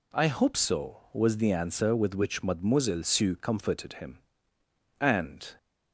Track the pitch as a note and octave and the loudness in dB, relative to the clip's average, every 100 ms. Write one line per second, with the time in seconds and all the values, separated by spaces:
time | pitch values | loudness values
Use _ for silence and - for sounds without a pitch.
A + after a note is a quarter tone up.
0 | _ - D#3 B2+ C4+ - - E2 C#2 - | _ 0 0 4 2 2 0 -2 -4 -14
1 | _ A2 A2+ G#2+ A2 F2 E2+ - A2 A#2 | _ 0 2 4 2 2 -2 0 0 2
2 | G#2 F#2+ G2+ - F#2+ E2+ G2 C#3 B2+ E2+ | 0 0 -2 -2 -4 0 2 2 2 -2
3 | D#2+ - G2+ F2 - G#2+ - - - - | -2 2 2 0 -4 -2 -2 -4 -6 -14
4 | D#2+ D#2+ _ _ _ _ _ _ _ _ | -14 -16 _ _ _ _ _ _ _ _
5 | C#3+ G#2 D2+ E2 - - _ _ _ | 2 2 -2 -12 -18 -20 _ _ _